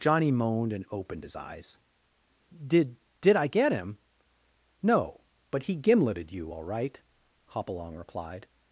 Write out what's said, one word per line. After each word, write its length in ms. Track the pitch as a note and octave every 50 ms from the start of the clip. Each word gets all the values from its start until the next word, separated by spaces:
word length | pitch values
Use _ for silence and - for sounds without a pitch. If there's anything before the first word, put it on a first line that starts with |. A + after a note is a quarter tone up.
Johnny 300 | - D3+ D#3 E3 D#3+ D3
moaned 420 | C3 A#2+ A2+ A2+ A2+ A2+ A#2 A2+ G#2+
and 100 | G2 F#2+ _
opened 320 | G#2+ G2 F#2+ - - D#2+ D2+
his 140 | D2 -
eyes. 420 | D#2 C#2+ C#2+ D#2+ D#2+ D#2 - - _ _ _ _ _ _ _ _ _ _ _ _ _ _ _ - E3+ D3
"Did 300 | C3 E3 E3+ D#3 B2+ A#2+ _ _ _ _ _
did 140 | - F#3+ G#3
I 120 | F3+ D3
get 240 | D3+ - G3+ C4 D4
him?" 260 | G3 G#2+ F2 G2 G#2 _ _ _ _ _ _ _ _ _ _ _ _ _ _ _ _ _
"No; 400 | - G#3 A#3 F3 F#2 D2+ - - _ _ _ _ _ _
but 120 | - C3+ -
he 120 | - F#3
gimleted 560 | D#3 C3+ G#3+ A#3+ A3+ D#3 A2+ G2 E2+ E2 D#2
you, 200 | F#2 F2+ E2 D#2+
all 120 | D2+ D#2+ D#2
right," 380 | F2 G#2 A2+ B2 C#3+ - - _ _ _ _ _ _ _ _ _
Hopalong 480 | _ - A2+ G2+ - F#2+ F2 E2+ E2 D#2+
replied. 520 | E2 F2 - - F#2 E2+ E2 F2 F#2+ - _ _ _ _ _